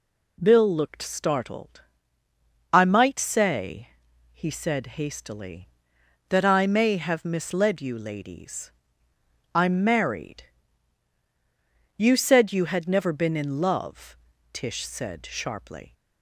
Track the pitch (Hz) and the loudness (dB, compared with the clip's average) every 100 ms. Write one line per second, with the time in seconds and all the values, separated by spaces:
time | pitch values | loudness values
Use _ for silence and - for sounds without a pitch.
0 | _ _ _ - 175 233 214 160 147 - | _ _ _ 0 6 6 6 0 -4 -6
1 | - - 165 139 - - 135 - _ _ | -12 -4 -2 -2 -4 -14 -16 -20 _ _
2 | _ _ _ _ _ _ _ 175 185 208 | _ _ _ _ _ _ _ 4 6 6
3 | 262 - - 226 202 127 92 82 120 _ | 4 2 -4 0 0 0 -6 -12 -18 _
4 | _ _ _ _ 160 - 170 143 120 - | _ _ _ _ -8 -6 -4 -4 -6 -8
5 | 147 - - 104 92 87 92 _ _ _ | -8 -8 -14 -12 -12 -14 -18 _ _ _
6 | _ _ _ 190 196 190 196 208 226 190 | _ _ _ 2 4 4 2 2 2 0
7 | 156 165 170 165 - 180 208 170 135 117 | -4 -4 -4 -6 -4 0 0 0 -8 -8
8 | 107 104 95 90 - - - _ _ _ | -8 -10 -12 -16 -14 -14 -16 _ _ _
9 | _ _ _ _ _ 170 180 185 202 233 | _ _ _ _ _ 0 2 2 2 2
10 | 160 95 - - - _ _ _ _ _ | 0 -4 -10 -20 -20 _ _ _ _ _
11 | _ _ _ _ _ _ _ _ _ - | _ _ _ _ _ _ _ _ _ 0
12 | 220 254 - 262 214 190 165 180 165 190 | 2 2 6 6 6 0 0 -2 0 0
13 | 185 151 165 160 143 139 185 151 - - | 0 -2 -2 -2 -4 -2 0 -2 -4 -14
14 | - - _ _ _ - 123 - - - | -20 -20 _ _ _ -10 -8 -8 -10 -10
15 | 117 80 - - 139 104 - 76 - _ | -10 -10 -12 -8 -8 -8 -12 -18 -18 _
16 | _ _ | _ _